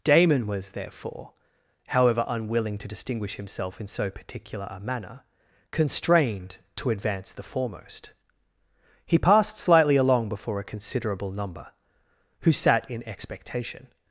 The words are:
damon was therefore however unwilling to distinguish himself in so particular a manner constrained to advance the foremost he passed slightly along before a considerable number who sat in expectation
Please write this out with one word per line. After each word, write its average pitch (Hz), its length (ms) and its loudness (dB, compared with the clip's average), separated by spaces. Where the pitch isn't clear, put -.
damon 147 440 6
was 98 240 -4
therefore - 640 -10
however 123 400 2
unwilling 110 520 -2
to - 80 -10
distinguish 107 480 -6
himself 98 440 -6
in 104 80 -8
so 101 220 -4
particular - 600 -10
a 95 100 -12
manner 117 420 -8
constrained 135 880 2
to - 120 -2
advance 98 420 -2
the 127 120 -12
foremost - 720 -8
he 165 140 2
passed 202 380 4
slightly 156 380 6
along 127 340 4
before 101 300 -4
a 101 60 -8
considerable 101 680 -4
number 95 400 -8
who 165 100 6
sat 127 380 2
in 120 180 -8
expectation - 840 -8